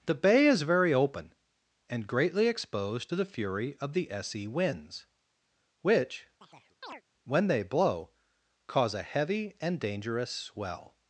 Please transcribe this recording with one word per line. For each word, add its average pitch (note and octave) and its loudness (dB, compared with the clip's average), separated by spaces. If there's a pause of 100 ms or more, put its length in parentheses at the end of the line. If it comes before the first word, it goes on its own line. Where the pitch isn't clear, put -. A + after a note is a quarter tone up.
The E3 2
Bay A#3 6
is A3 4
very F3 4
open, C#3 2 (560)
and A2+ -6
greatly E3+ 0
exposed A2+ -4
to E3+ -4
the F#3+ -2
fury G#2+ -4
of C#3+ -8
the F3+ -2
S G2+ -8
E G2+ -8
winds, A2 -6 (760)
which, E3+ 0 (960)
when E3 2
they B2+ 2
blow, A2 0 (560)
cause A#2 0
a G2 -6
heavy F#3+ -4
and F#3+ -2
dangerous A2 -4
swell. F2 -10 (140)